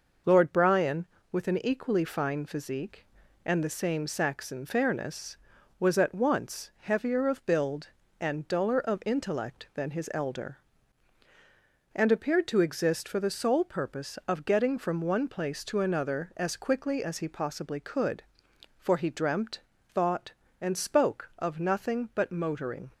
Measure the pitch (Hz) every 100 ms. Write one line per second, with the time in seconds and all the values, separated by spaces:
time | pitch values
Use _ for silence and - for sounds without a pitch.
0 | _ _ - 180 170 175 180 190 151 151
1 | 175 _ _ 180 180 180 240 262 - 196
2 | 160 - 143 147 147 151 143 135 185 -
3 | _ - - _ - 175 156 - 180 156
4 | 151 - 151 139 - 131 135 233 262 175
5 | 139 - - - - - _ _ 185 175
6 | 180 185 262 277 120 - - _ - 214
7 | 247 247 269 269 - 165 139 143 - _
8 | _ _ 160 151 151 175 202 254 - 202
9 | 208 262 196 143 113 _ - - 139 156
10 | 160 156 139 127 123 139 _ _ _ _
11 | _ _ _ - - _ _ _ _ -
12 | 220 220 - 339 339 214 170 - 165 160
13 | - 202 196 - 233 277 349 185 135 139
14 | 139 - - 170 151 208 247 269 - 165
15 | 165 196 277 - 151 147 - 208 190 165
16 | 139 139 170 - 175 - - 262 277 277
17 | - 165 160 - 151 - 156 147 - 277
18 | 185 - _ _ _ _ - _ - 175
19 | 165 143 156 160 220 - _ _ _ -
20 | 175 180 - _ _ _ 185 185 - 294
21 | 214 - - - 175 156 175 196 - 233
22 | 233 - 185 170 165 151 131 117 123 _